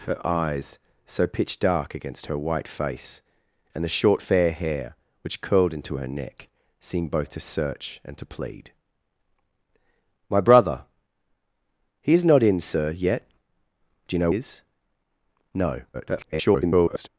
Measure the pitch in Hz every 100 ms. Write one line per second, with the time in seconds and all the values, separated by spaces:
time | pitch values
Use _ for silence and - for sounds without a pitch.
0 | - 87 - 85 80 71 - - _ _
1 | - - 87 - - - 95 85 73 73
2 | 71 - - 73 78 78 - - 73 62
3 | - - _ _ _ _ _ - 82 -
4 | 110 101 - 95 85 80 80 73 60 -
5 | _ _ - - - 98 90 78 - 69
6 | 65 71 65 - - _ _ _ - 87
7 | 80 80 76 82 - - 73 65 - -
8 | - 71 67 - 64 52 - _ _ _
9 | _ _ _ _ _ _ _ _ _ _
10 | _ _ _ 101 95 123 92 67 - _
11 | _ _ _ _ _ _ _ _ _ _
12 | - 170 170 143 113 92 - 80 76 85
13 | 90 110 _ _ _ _ _ _ _ _
14 | - 87 85 101 135 - _ _ _ _
15 | _ _ _ _ _ 95 87 62 - -
16 | - 92 - 78 - 98 87 90 85 -
17 | -